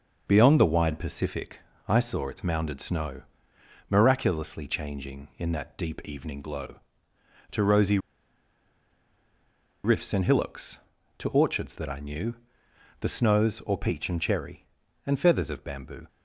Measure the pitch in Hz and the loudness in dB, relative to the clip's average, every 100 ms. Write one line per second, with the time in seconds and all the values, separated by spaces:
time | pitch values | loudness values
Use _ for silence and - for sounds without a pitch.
0 | _ _ - 101 127 151 90 82 82 76 | _ _ 2 6 8 6 4 4 2 0
1 | 80 - 90 - - - _ _ - 110 | -6 -4 -4 -4 -10 -16 _ _ 0 0
2 | 123 85 67 - 87 80 78 69 - 82 | 2 -2 -4 -4 -2 0 -2 -4 -4 -2
3 | 76 65 - _ _ _ _ - _ 101 | -4 -8 -16 _ _ _ _ -20 _ 4
4 | 117 131 107 80 78 - 71 - 76 71 | 6 4 2 0 -4 -8 -6 -6 -4 -6
5 | 67 67 69 _ 85 78 - - 82 78 | -8 -12 -16 _ -2 -2 -4 -6 -6 -6
6 | - 71 76 71 76 73 69 - _ _ | -10 -8 -8 -8 -8 -8 -8 -14 _ _
7 | _ _ _ _ _ - 101 104 98 101 | _ _ _ _ _ 0 4 4 4 2
8 | - _ _ _ _ _ _ _ _ _ | -2 _ _ _ _ _ _ _ _ _
9 | _ _ _ _ _ _ _ _ 107 107 | _ _ _ _ _ _ _ _ 0 0
10 | - 98 92 131 - - - - _ _ | 2 0 2 2 0 -8 -14 -14 _ _
11 | _ _ - 135 156 - 71 - 71 69 | _ _ 0 2 2 -2 -6 -6 -6 -6
12 | 73 73 110 117 _ _ _ _ _ _ | -8 -4 -4 -6 _ _ _ _ _ _
13 | - - 113 104 110 - - 98 110 80 | -4 0 4 4 2 -2 -4 -2 -2 -2
14 | - 87 - 95 76 80 _ _ _ _ | -4 -2 -2 -2 -4 -16 _ _ _ _
15 | - 139 180 117 73 71 - 69 65 71 | -4 2 4 2 -2 -6 -8 -10 -10 -14
16 | 73 _ | -14 _